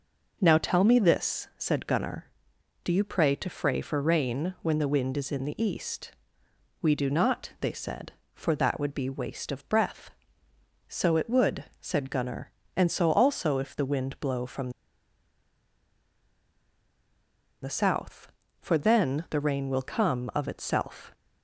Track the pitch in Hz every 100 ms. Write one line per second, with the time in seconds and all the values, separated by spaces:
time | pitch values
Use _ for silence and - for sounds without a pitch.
0 | _ _ _ _ 175 160 - 180 208 247
1 | 190 - - - - _ - 143 - 127
2 | - - - _ _ _ _ _ - 175
3 | 202 - 147 143 - - 151 131 135 147
4 | 147 170 127 123 175 185 170 156 147 143
5 | 131 135 139 135 139 - 220 - - -
6 | - _ _ _ _ _ _ _ 160 143
7 | 139 147 220 247 - - 127 - - 62
8 | - - _ - - 147 135 - 147 143
9 | 131 135 127 - - 135 - 220 208 -
10 | - _ _ _ _ _ _ _ _ -
11 | 175 160 - 254 175 120 - _ - 151
12 | 131 135 123 - - _ _ - 175 -
13 | 165 - 269 - 160 135 139 - 135 139
14 | 131 - 135 127 123 - 127 - _ _
15 | _ _ _ _ _ _ _ _ _ _
16 | _ _ _ _ _ _ _ _ _ _
17 | _ _ _ _ _ _ 139 - 202 -
18 | - - - _ _ _ - 160 208 233
19 | 139 139 170 151 147 139 139 131 - -
20 | 196 123 123 - 131 - - 131 - -
21 | - _ _ _